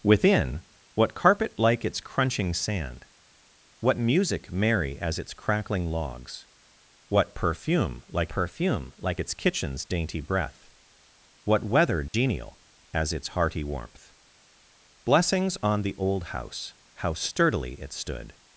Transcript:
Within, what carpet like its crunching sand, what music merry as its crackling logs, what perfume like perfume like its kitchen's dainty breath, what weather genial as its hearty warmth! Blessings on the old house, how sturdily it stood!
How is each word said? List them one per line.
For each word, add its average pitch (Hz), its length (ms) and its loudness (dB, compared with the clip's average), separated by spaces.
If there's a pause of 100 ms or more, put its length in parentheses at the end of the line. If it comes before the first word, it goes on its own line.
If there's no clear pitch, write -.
Within, 101 580 6 (340)
what 110 180 4
carpet 202 460 2
like 117 260 4
its - 160 -4
crunching 117 540 -2
sand, 71 500 -4 (760)
what 120 180 2
music 120 520 0
merry 92 480 0
as 80 200 -2
its 69 120 -10
crackling 104 540 -2
logs, 71 640 -6 (600)
what - 280 2
perfume 87 760 0
like 85 240 -2
perfume 92 680 -2
like 87 220 -2
its - 140 -4
kitchen's 73 500 -2
dainty 82 380 -4
breath, 90 480 -4 (720)
what 104 220 2
weather 107 380 2
genial 71 540 -2 (360)
as 80 180 0
its 78 180 -6
hearty 80 360 0
warmth! 67 480 -10 (920)
Blessings 180 580 2
on 104 200 2
the 98 160 -2
old 95 280 0
house, - 480 -10 (220)
how 85 180 -2
sturdily 76 600 0
it 71 180 -12
stood! 60 440 -10 (200)